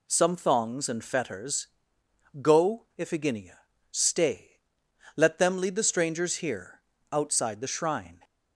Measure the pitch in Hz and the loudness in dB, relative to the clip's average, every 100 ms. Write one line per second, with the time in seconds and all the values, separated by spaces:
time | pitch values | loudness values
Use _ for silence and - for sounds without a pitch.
0 | _ - 170 175 175 127 113 127 139 117 | _ 2 2 2 2 2 0 -6 -6 -6
1 | - 131 113 95 131 139 - _ _ _ | -2 -4 -4 -10 -6 -6 -8 _ _ _
2 | _ _ _ 147 139 156 185 226 _ - | _ _ _ -2 6 6 6 -2 _ -10
3 | 170 170 143 110 92 - _ _ _ - | -6 -2 -2 -4 -8 -20 _ _ _ -2
4 | - - 156 107 - _ _ _ _ _ | 0 2 0 0 -12 _ _ _ _ _
5 | - - 160 - 185 185 190 190 208 185 | -14 2 2 4 0 2 -2 0 0 0
6 | 165 165 175 - 165 101 87 - _ _ | 0 -2 -4 -4 -4 -6 -10 -20 _ _
7 | _ 151 147 - 120 104 127 - 165 139 | _ -2 0 -2 -2 -4 -8 -4 -4 -4
8 | 82 87 _ _ _ | -8 -20 _ _ _